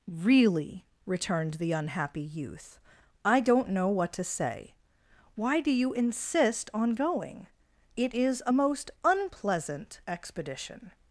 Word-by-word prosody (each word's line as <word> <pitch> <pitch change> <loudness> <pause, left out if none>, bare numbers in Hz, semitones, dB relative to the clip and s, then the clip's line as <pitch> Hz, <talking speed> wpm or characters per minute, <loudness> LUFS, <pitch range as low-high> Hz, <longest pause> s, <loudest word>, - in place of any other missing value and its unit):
Really," 190 - +4 0.2
returned 170 -4 -2
the 170 +1 -3
unhappy 155 -1 -3
youth," 150 -3 -11 0.4
I 250 - +6
don't 250 -1 +4
know 190 -1 +1
what 180 -3 0
to 185 - -4
say. 180 - -4 0.6
Why 255 +9 +1
do 300 - +1
you 255 0 +2
insist 240 +1 +1
on 230 +2 +1
going? 305 +8 -3 0.5
It 245 0 -1
is 255 +1 +1
a 245 - +2
most 280 +2 +2
unpleasant 205 - -1
expedition. 175 - -9
215 Hz, 125 wpm, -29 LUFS, 170-255 Hz, 0.6 s, I